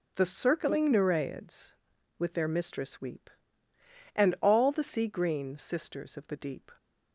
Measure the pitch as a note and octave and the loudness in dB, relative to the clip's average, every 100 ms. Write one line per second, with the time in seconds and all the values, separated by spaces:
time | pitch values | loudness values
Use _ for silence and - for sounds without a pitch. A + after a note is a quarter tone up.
0 | _ - F3+ - B3 D#4+ C4+ D4+ D4+ A3 | _ -2 -2 2 0 2 0 2 4 4
1 | F#3+ E3 C#3+ - D#3+ - - _ _ _ | 4 2 0 -6 -12 -16 -16 _ _ _
2 | _ _ E3+ - D#3+ D#3+ E3 - C3+ - | _ _ -2 0 0 -2 -2 -6 -8 -8
3 | B2+ - - _ _ _ _ _ _ - | -10 -10 -20 _ _ _ _ _ _ -20
4 | - - G3+ - G3+ A3 C4 D4 D4 A3+ | -8 2 2 4 4 6 4 0 -4 -2
5 | A3+ F#3+ F3 D3+ C3+ C#3+ - E3 - C#3 | -2 0 0 0 -4 -8 -6 -6 -6 -12
6 | - - - C#3 C#3+ C3+ - - _ _ | -10 -12 -10 -8 -8 -10 -14 -20 _ _
7 | _ | _